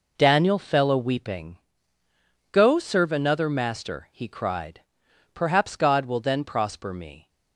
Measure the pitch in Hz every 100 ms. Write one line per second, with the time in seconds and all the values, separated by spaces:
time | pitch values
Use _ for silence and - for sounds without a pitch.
0 | _ - 143 147 180 196 - 147 139 135
1 | 120 123 - 92 80 87 _ _ _ _
2 | _ _ _ _ _ 196 220 320 - 190
3 | 170 151 143 151 156 139 120 113 - 73
4 | - _ 113 - 104 90 78 - _ _
5 | _ _ _ - 165 185 - - 147 139
6 | 127 120 127 135 143 120 107 - 101 90
7 | 80 73 _ _ _